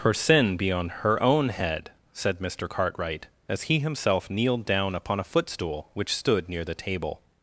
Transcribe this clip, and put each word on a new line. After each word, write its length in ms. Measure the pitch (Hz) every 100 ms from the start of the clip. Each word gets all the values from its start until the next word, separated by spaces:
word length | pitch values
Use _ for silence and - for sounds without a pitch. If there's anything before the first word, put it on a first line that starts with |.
"Her 140 | 113
sin 420 | 107 - 156 113 90
be 140 | 95
on 180 | 90 87
her 320 | - 107 110
own 280 | 123 151 131
head!" 420 | 101 90 78 - _ _
said 300 | - 104 90
Mister 260 | 92 -
Cartwright 600 | 87 - 92 - 85 80 - _ -
as 140 | 98
he 180 | - 160
himself 500 | 151 143 - 92 -
kneeled 340 | 98 123 123
down 300 | 101 98 98
upon 240 | 90 - 101
a 80 | 95
footstool 640 | 170 165 - 85 76 -
which 220 | 98 101
stood 320 | - - 104 82
near 160 | 87
the 100 | 82
table. 480 | 80 - 92 80 78 _ _